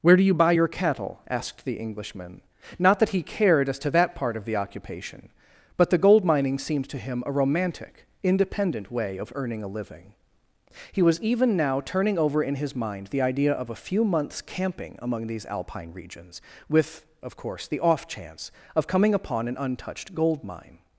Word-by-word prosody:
"Where 175 +2 +9
do 190 - +6
you 195 -1 +5
buy 170 0 +5
your 165 -1 +5
cattle?" - - -3
asked - - -5
the - - -3
Englishman, 105 -5 -9 0.4
not 185 +3 +6
that 220 - +4
he 185 -3 -1
cared 165 -8 +3
as 135 0 -2
to 145 - -2
that 175 +2 +4
part 120 -4 -3
of 105 - -11
the 110 -1 -2
occupation, 100 0 -7 0.5
but 180 - +5
the 180 - +5
gold 205 +2 +8
mining 140 -5 +2
seemed 140 -1 -3
to 140 - -8
him 125 -1 -5
a 140 - -3
romantic, 145 +6 -1 0.2
independent 190 - 0
way 105 -6 -4
of 105 - -8
earning 120 -5 -4
a 100 - -7
living. 105 +1 -11 0.8
He 190 - +1
was 165 -1 +5
even 230 -2 +2
now 135 -3 +1
turning 190 +6 0
over 150 -1 +2
in 140 -1 -2
his 145 0 -5
mind 105 -5 -6
the 135 +5 -2
idea 140 +3 +2
of 125 -4 -4
a 115 - -10
few 215 +4 +1
months 160 -7 -1
camping 185 -1 -6
among 115 -2 -4
these 110 -3 -7
Alpine 90 -2 -8
regions, 90 -1 -14 0.3
with, 160 +1 +2 0.2
of 125 - -12
course, - - -8
the 150 - -4
off 165 -3 +2
chance 80 -1 -11 0.2
of 155 -1 +1
coming 200 +3 +4
upon 120 - -2
an 125 - -6
untouched 135 +7 -6
gold 160 -6 0
mine. 90 -4 -14
140 Hz, 195 wpm, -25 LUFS, 115-175 Hz, 0.8 s, Where